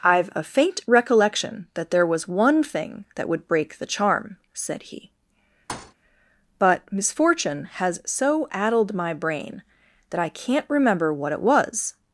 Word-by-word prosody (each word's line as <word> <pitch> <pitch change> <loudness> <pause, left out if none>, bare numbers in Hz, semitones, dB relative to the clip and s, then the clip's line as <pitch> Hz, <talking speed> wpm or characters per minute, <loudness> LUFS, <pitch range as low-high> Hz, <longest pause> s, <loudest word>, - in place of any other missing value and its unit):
"I've 180 +1 +4
a 155 - -4
faint 330 - +1
recollection 225 -4 +3
that 165 -1 -7
there 175 -1 +4
was 165 -1 -2
one 225 +12 +4
thing 260 -7 -8
that - - -6
would 165 -1 -4
break 160 -3 -1
the - - -8
charm," 205 0 0 0.2
said - - -6
he; - - -17 1.5
"but 185 -3 +4
misfortune 205 - +1
has 180 -1 -4
so 290 +2 0
addled 215 +1 +1
my 170 -2 -3
brain 155 -1 -6 0.5
that 175 - -4
I 170 -2 0
can't 260 - -3
remember 215 - +2
what 145 0 -5
it 150 - -4
was." 235 -2 +2
200 Hz, 150 wpm, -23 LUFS, 170-245 Hz, 1.5 s, I've